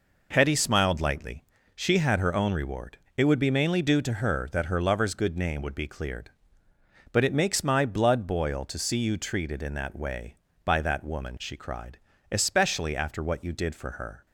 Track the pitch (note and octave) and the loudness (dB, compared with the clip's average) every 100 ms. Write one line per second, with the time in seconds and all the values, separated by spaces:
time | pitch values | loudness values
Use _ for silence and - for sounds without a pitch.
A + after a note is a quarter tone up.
0 | _ _ _ B2+ C#3 D3+ - G#2 F#2+ E2 | _ _ _ 4 4 2 2 4 4 2
1 | D2+ C#2+ - B1 _ _ _ - - F3+ | 0 -2 -8 -14 _ _ _ -6 2 2
2 | D3 G2 F2+ F#2+ G#2 F2 C2+ B1+ A#1+ - | 4 2 2 2 0 0 -4 -8 -10 -18
3 | _ - C#3+ D3 C3+ C3+ D#3 F3+ C#3+ D3 | _ 2 4 4 4 2 2 2 4 2
4 | C3 G#2+ A#2 C#2+ C2+ F2 E2 F2 F2+ G2+ | 2 -2 0 0 0 -2 0 0 2 2
5 | G#2+ - G#2 E2+ F2 D2 C#2+ C2+ D2 - | 0 0 -2 0 -2 -2 -4 -6 -8 -6
6 | D2 A#1+ - _ _ _ _ _ _ _ | -6 -6 -12 _ _ _ _ _ _ _
7 | - - C3 C#3 F#3+ - D3+ C3+ C#3 G2+ | 0 2 4 2 2 0 2 2 2 4
8 | A#2 B2+ F#2+ F2 D#2 C2+ C2+ - - A#2+ | 4 4 0 0 0 -2 -6 -6 -2 0
9 | A2+ G#2+ - G#2 D#2 C#2+ D2+ C#2+ C2+ C#2 | 0 -2 -2 -4 -2 -4 -4 -4 -6 -6
10 | C#2+ B1 A#1 - _ _ - E2 D2+ C#2+ | -6 -6 -10 -18 _ _ 0 2 2 -2
11 | D2+ D#2 B1+ B1+ - C#2 - A#1+ A#1+ - | -4 -6 -8 -10 -12 -12 -10 -10 -10 -18
12 | _ _ _ - - F#3+ F#3+ - E2 C#2 | _ _ _ -2 0 2 2 0 -2 -2
13 | D#2 - D#2+ E2 F2 E2 E2+ - C2+ - | -4 -4 -2 -2 -4 -4 -4 -4 -12 -10
14 | A#1+ A1+ _ | -12 -12 _